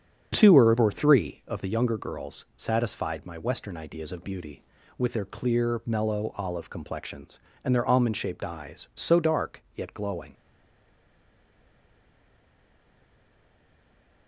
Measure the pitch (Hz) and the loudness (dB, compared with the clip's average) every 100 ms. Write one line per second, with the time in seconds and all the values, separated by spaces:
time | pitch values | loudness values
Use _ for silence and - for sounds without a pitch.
0 | _ _ _ - 214 156 113 113 110 - | _ _ _ 6 8 10 8 6 2 2
1 | 147 135 73 - - 101 95 110 120 110 | 6 6 4 -10 -10 -6 -4 -2 0 -2
2 | - 76 71 - - - - 113 113 - | -6 -8 -8 -10 -14 -6 -2 0 0 -2
3 | 82 82 95 85 101 127 - 85 78 80 | -4 -6 -10 -8 -4 -4 -6 -10 -10 -8
4 | 78 85 98 95 76 71 _ _ _ - | -8 -8 -8 -8 -8 -16 _ _ _ -4
5 | 123 117 98 - 123 120 120 117 - 110 | -2 -2 -6 -4 0 0 0 -2 -2 0
6 | 110 104 107 - 95 87 - 87 76 78 | 0 -2 -4 -6 -6 -6 -8 -12 -8 -10
7 | - 71 69 - _ _ 127 123 120 127 | -8 -14 -14 -16 _ _ 0 0 2 2
8 | 120 107 101 87 90 82 73 - - - | 2 0 -4 -6 -8 -8 -12 -12 -14 -4
9 | - 175 160 147 80 - _ - 90 - | 4 4 4 0 -4 -10 _ -10 -10 -6
10 | 101 90 71 - _ _ _ _ _ _ | -4 -4 -8 -20 _ _ _ _ _ _
11 | _ _ _ _ _ _ _ _ _ _ | _ _ _ _ _ _ _ _ _ _
12 | _ _ _ _ _ _ _ _ _ _ | _ _ _ _ _ _ _ _ _ _
13 | _ _ _ _ _ _ _ _ _ _ | _ _ _ _ _ _ _ _ _ _
14 | _ _ | _ _